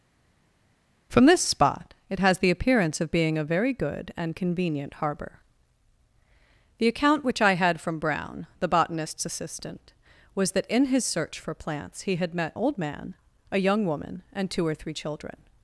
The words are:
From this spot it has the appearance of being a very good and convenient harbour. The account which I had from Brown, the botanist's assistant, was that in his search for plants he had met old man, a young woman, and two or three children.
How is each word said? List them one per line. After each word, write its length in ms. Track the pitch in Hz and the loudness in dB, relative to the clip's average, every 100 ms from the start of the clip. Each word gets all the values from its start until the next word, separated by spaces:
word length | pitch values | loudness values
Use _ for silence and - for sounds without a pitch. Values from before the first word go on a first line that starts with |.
| _ _ _ _ _ _ _ _ _ _ _ | _ _ _ _ _ _ _ _ _ _ _
From 140 | 240 | 6
this 160 | 262 349 | 8 6
spot 520 | - - 139 - - - _ | 2 2 2 2 -14 -20 _
it 100 | 190 | 2
has 180 | 190 180 | 2 4
the 140 | 185 | 2
appearance 500 | 175 - 254 165 - | 2 2 4 2 0
of 100 | 160 | -2
being 260 | 170 160 156 | 2 2 0
a 60 | |
very 300 | 151 170 254 | 0 0 0
good 400 | 247 147 - - | -2 -4 -4 -10
and 180 | - 165 | -8 -8
convenient 600 | 156 180 175 175 147 143 - | -2 -2 0 -2 -4 -6 -6
harbour. 380 | 151 147 - - _ _ _ _ _ _ _ _ _ _ _ _ _ _ | -6 -4 -12 -14 _ _ _ _ _ _ _ _ _ _ _ _ _ _
The 100 | 226 | 0
account 380 | 233 294 294 | 4 2 4
which 160 | 262 - | 0 2
I 140 | 208 | 2
had 260 | 180 180 165 | 4 2 0
from 180 | - 160 | -4 -4
Brown, 480 | 156 143 82 - 170 _ | -2 -2 -6 -12 -16 _
the 80 | 175 | 0
botanist's 560 | 170 156 165 156 - | 2 2 -2 -6 -8
assistant, 680 | 165 - 165 - 160 175 - _ _ - _ | -8 -8 -10 -10 -12 -14 -20 _ _ -20 _
was 180 | - 190 | -2 0
that 120 | 190 - | 0 0
in 180 | 226 | 2
his 180 | 277 262 | 4 2
search 340 | - 175 151 - | 0 -4 -4 -8
for 160 | - | -10
plants 500 | 160 - 147 - - | -8 -6 -8 -8 -10
he 120 | - | -4
had 180 | 175 180 | -2 -2
met 200 | 175 160 | -2 -4
old 240 | - 262 294 | -2 -2 -2
man, 360 | 151 - - - _ _ _ | -6 -6 -12 -16 _ _ _
a 80 | 196 | 0
young 260 | 190 208 | 2 2
woman, 380 | 190 143 - 180 - | 0 -2 -6 -12 -12
and 160 | 196 196 | -6 -4
two 160 | - | -2
or 80 | 165 | -2
three 200 | 151 - | -4 -8
children. 420 | 156 160 151 - - _ _ | -8 -8 -8 -12 -16 _ _